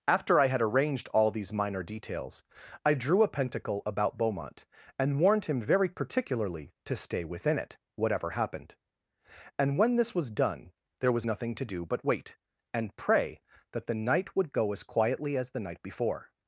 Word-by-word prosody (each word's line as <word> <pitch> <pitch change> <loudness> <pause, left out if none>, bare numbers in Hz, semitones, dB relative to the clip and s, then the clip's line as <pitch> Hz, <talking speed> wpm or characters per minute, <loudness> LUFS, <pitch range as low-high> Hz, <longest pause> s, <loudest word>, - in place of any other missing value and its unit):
"After - - +5
I 135 - +7
had 130 -2 +1
arranged 135 +4 +1
all 110 0 +5
these 105 -2 -6
minor 100 -3 -1
details, 110 +4 -8 0.4
I 150 0 +5
drew 150 - +3
a 220 - +7
pentacle 125 - -3
about 105 0 0
Beaumont, 95 - -3 0.3
and 140 +1 +1
warned 205 +5 +5
him 140 -6 -1
very 190 - +4
particularly 110 - -3
to - - -2
stay - - -2
within 85 +1 -1
it, - - -9 0.2
whatever - - 0
happened. - - -4 0.9
And 140 0 +2
when 235 +3 +5
this 235 -3 +2
was 155 -10 -1
done, 105 - -1 0.3
there 125 -1 +4
was 120 -1 -1
nothing 115 +1 -2
to 135 - -3
do 90 -6 -6
but - - -3
wait, - - -1 0.4
and 115 -3 -3
pray - - +2 0.3
that - - -5
the 115 - -1
night 125 - 0
would 185 -7 +1
go 105 -2 +1
as 100 - -5
quietly 130 +6 +1
as 125 -1 -2
the 130 - -5
night 85 -5 -9
before. - - -4
120 Hz, 180 wpm, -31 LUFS, 105-145 Hz, 0.9 s, I